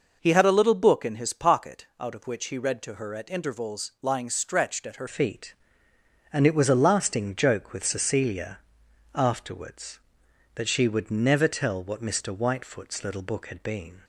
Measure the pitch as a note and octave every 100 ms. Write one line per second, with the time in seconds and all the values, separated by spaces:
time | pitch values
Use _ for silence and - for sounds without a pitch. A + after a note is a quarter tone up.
0 | _ _ E3 E3+ F#3+ F#3+ G#3+ G3 G#3 C#3+
1 | A#2 A2 A#2 - E3+ D3 - C2 - _
2 | B2 A2+ - A#2+ - C3 C3 A#2 - G2+
3 | G#2+ G#2+ - F3+ D3+ A#2 A2+ G#2+ - _
4 | C3 C3+ A#2+ - - F3+ C3 - A2+ -
5 | C3 - B2 - - _ _ _ _ _
6 | _ _ _ D3+ C#3+ D#3 C3+ B2+ D#3 G3+
7 | - B2 G2+ F#2+ C#3+ G#2 - F#2+ - G#2
8 | - C3+ C3 F#2 D#2+ - _ _ _ _
9 | _ - B2+ A2+ - - E2 - - -
10 | _ _ _ _ _ - A2+ - A#2+ G#2+
11 | G2+ G#2+ B2 C#3+ D3+ - C3 F#2+ F#2 G#2+
12 | A2+ - - G2 A#2+ C3 - - - -
13 | G#2 F#2+ F#2 G#2+ - F2+ - G#2+ E2 F#2